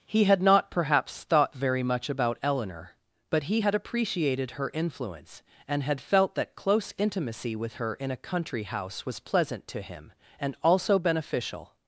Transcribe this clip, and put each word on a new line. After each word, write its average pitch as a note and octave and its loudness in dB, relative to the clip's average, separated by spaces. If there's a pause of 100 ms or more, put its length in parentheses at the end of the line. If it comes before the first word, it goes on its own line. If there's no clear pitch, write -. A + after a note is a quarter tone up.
He G#3+ 4
had F#3+ 4
not G3 4
perhaps D3+ 0
thought D3+ 4
very C3 0
much B2 -2
about B2+ 0
Eleanor, G#2 -4 (380)
but D#3 0
he G#3 0
had G#3 2
appreciated D#3 -2
her C#3 -4
influence, A#2 -6 (240)
and C#3+ -2
had C#3 -2
felt F#3+ 2
that - -4
close - 0
intimacy C#3 -2
with A2+ -6
her A2+ -4
in C3+ -6
a B2+ -4
country D#3+ -4
house G#2 -8
was B2 -6
pleasant D3+ -2
to G#2 -8
him, D2+ -14 (280)
and C#3 -4
also F#3 4
beneficial. D#3 -2 (120)